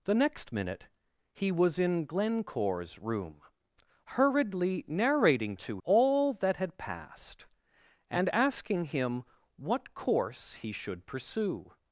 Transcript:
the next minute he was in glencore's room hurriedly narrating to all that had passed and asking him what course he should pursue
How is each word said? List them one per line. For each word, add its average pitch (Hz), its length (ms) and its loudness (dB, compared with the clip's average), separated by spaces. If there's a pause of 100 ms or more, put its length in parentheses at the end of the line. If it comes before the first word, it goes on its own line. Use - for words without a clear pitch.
the 202 100 2
next 285 360 2
minute 95 360 -2 (440)
he 196 200 -2
was 170 260 4
in 175 280 2
glencore's 139 920 -2
room 90 440 -4 (640)
hurriedly 202 840 0
narrating 170 720 2
to 101 240 -6
all 269 520 4
that 190 240 -2
had 185 200 -6
passed - 680 -12 (600)
and 180 220 2
asking 220 580 0
him 127 380 -2 (320)
what 196 380 -4
course 120 600 -2
he 107 180 -8
should 95 340 -8
pursue 135 680 -6 (200)